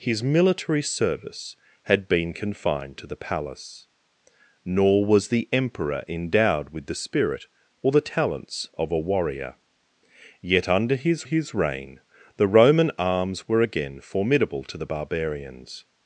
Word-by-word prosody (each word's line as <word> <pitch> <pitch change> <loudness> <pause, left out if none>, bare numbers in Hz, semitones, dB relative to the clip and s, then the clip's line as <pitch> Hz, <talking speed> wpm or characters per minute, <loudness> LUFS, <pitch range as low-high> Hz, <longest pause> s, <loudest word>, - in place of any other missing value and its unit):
His 115 -2 -2
military 160 +1 +2
service 145 - -4 0.3
had 100 -1 +2
been 85 -2 +1
confined 75 -10 -4
to - - -13
the - - -11
palace: - - -8 0.8
nor 100 +2 +3
was 105 -1 +4
the 115 +1 -1
emperor 125 - -2
endowed 85 -3 +1
with 80 -3 -11
the - - -6
spirit - - -2 0.4
or 135 - +3
the 150 +1 +3
talents - - -3
of - - -3
a 85 - +1
warrior. 80 -7 -3 0.8
Yet 90 0 +2
under 110 +9 +2
his 165 +4 -1
his 160 -2 -3
reign 70 -2 -4 0.3
the 105 - +4
Roman 145 +10 +7
arms 90 +1 -2
were 115 0 +3
again 70 - -2
formidable 95 - 0
to - - -11
the - - -8
Barbarians. 75 -4 -7
95 Hz, 140 wpm, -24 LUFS, 75-120 Hz, 0.8 s, Roman